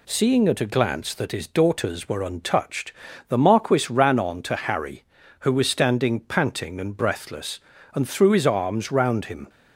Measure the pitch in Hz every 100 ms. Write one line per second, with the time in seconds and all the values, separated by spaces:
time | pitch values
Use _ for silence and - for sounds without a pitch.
0 | - - 226 254 202 123 107 127 107 73
1 | - - 104 101 - - 165 165 98 85
2 | - 101 92 87 - 180 - - - -
3 | - - _ 120 156 226 - 170 - 120
4 | 139 123 90 87 - 101 - 92 71 69
5 | _ _ - _ 139 131 123 - 131 123
6 | 123 113 _ - 139 - 82 92 98 101
7 | 110 - - 76 - - _ - - -
8 | 131 - 196 208 139 101 92 110 104 135
9 | 127 113 92 78 71 _ _